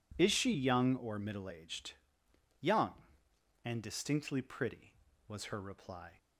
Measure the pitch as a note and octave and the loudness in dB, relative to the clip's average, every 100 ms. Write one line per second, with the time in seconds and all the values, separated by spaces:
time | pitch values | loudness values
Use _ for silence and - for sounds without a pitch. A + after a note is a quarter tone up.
0 | _ - F#3+ - E3 D#3+ C3 B2 B2+ B2+ | _ 4 4 4 2 2 4 6 6 2
1 | A#2+ G#2 G2+ G2+ F#2+ E2+ E2 - - - | -2 -4 -4 -4 -6 -10 -10 -10 -10 -18
2 | _ _ _ _ _ _ D3+ G#3+ G#2+ - | _ _ _ _ _ _ 2 2 2 -4
3 | - - _ _ _ _ A#2 A#2 G#2 - | -20 -20 _ _ _ _ -6 -4 -4 -6
4 | - D3 - C3+ B2+ - A#2 - - _ | 0 -2 0 -4 -4 -4 -4 -4 -18 _
5 | _ _ - G#2 - G#2+ G2 F#2+ - F2+ | _ _ -12 -10 -6 -6 -8 -12 -12 -12
6 | F2 F2 _ | -14 -20 _